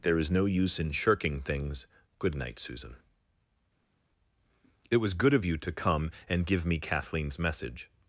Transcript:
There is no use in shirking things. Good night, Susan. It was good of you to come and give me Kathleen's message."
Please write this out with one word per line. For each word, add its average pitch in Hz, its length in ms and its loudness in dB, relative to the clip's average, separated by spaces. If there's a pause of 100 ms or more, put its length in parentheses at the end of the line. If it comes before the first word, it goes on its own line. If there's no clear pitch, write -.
There 85 160 4
is 80 140 2
no 92 140 4
use 92 340 2
in 80 120 -2
shirking 76 500 0
things. 71 440 -6 (320)
Good 90 160 0
night, 62 260 -8
Susan. 60 360 -8 (1900)
It 117 80 4
was 110 160 2
good 120 220 4
of 110 100 2
you 82 140 0
to 82 140 -6
come 80 380 0 (200)
and 87 160 2
give 90 180 0
me 82 140 0
Kathleen's 76 600 -4
message." 80 520 -4 (180)